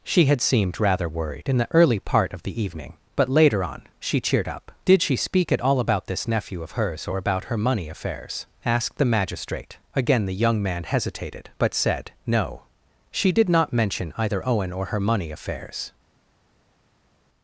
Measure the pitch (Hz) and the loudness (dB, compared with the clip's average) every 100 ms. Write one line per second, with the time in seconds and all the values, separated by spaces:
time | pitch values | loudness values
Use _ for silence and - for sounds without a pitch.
0 | - - 139 135 - 117 95 - 104 92 | 2 4 4 4 2 2 2 2 2 2
1 | 85 80 78 69 - 127 117 165 165 107 | 0 -2 -4 -4 -2 0 2 4 6 4
2 | - 120 95 90 98 87 101 82 67 - | 2 2 2 -4 -8 -4 -4 -6 -14 -18
3 | _ - 127 139 156 107 87 - - _ | _ -2 2 6 4 4 -2 -8 -18 _
4 | - 135 - 120 80 - - - - 185 | -4 -2 0 0 0 -8 -14 -4 4 4
5 | - 127 - 185 170 123 123 135 117 98 | 4 -2 0 0 2 0 2 2 2 0
6 | - 92 - 113 - 90 80 - 101 78 | 0 -4 0 -2 -2 -8 -6 -2 -2 -2
7 | - 95 98 95 - 113 117 120 78 76 | -4 -2 0 -2 -2 -2 0 0 -4 -6
8 | 92 76 62 - - _ 117 117 - - | -6 -6 -8 -12 -12 _ -2 -2 -2 0
9 | 127 110 95 - - 80 - - _ - | 2 2 0 -6 -6 -8 -8 -20 _ -2
10 | 123 123 98 95 117 110 98 87 82 135 | 0 0 0 0 2 2 0 -4 -2 -2
11 | - - 80 - - _ 117 - - 73 | -2 -6 -10 -10 -16 _ -2 0 0 -2
12 | - _ - 113 76 60 _ _ _ _ | -6 _ -2 0 0 -8 _ _ _ _
13 | _ - 190 175 190 170 160 120 104 - | _ -2 2 2 4 2 2 0 0 -2
14 | 85 - 110 101 127 113 92 90 92 107 | -6 -2 -2 0 0 0 0 -4 -2 0
15 | 101 113 80 76 - 69 58 - - _ | 0 0 -2 -6 -6 -6 -8 -10 -12 _
16 | _ _ _ _ _ _ _ _ _ _ | _ _ _ _ _ _ _ _ _ _
17 | _ _ _ _ | _ _ _ _